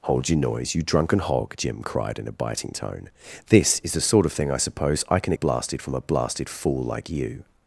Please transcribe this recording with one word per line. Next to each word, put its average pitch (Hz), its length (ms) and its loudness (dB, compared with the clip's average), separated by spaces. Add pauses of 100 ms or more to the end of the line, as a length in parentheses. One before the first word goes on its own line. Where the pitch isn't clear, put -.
"Hold 65 260 0
your 82 100 4
noise, 62 340 -2
you 85 80 0
drunken 80 380 2
hog," 64 380 -2
Jim 55 260 -4
cried 53 340 -4
in 53 100 -10
a 57 40 -8
biting 57 400 -6
tone. 50 380 -10 (400)
"This 101 340 8
is - 100 -6
the 80 80 0
sort 101 240 6
of 76 80 0
thing 71 180 -2
I 67 60 0
suppose 73 520 0
I 92 100 4
can 90 140 0
blasted 65 480 -2
from 67 140 -6
a 64 60 -4
blasted 65 480 -2
fool 67 340 -2
like 57 260 -6
you. 65 360 -6 (220)